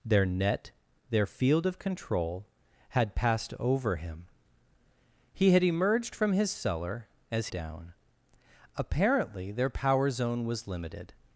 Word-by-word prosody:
Their 105 -4 +5
net, 95 +2 -1 0.4
their 105 -2 +3
field 145 - +2
of 185 0 -1
control, 95 - -3 0.4
had 115 -5 +1
passed 115 -2 0
over 125 -6 +1
him. 85 +1 -11 1.1
He 195 0 +5
had 180 0 +7
emerged 195 +7 +2
from 210 -2 +1
his 200 +1 +2
cellar 100 - -4 0.2
as 115 -1 -1
down. 85 0 -8 0.8
Apparently 100 -1 0
their 125 +4 0
power 135 +2 +2
zone 120 -2 -2
was 115 -1 -4
limited. 85 -4 -8
115 Hz, 125 wpm, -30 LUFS, 95-140 Hz, 1.1 s, had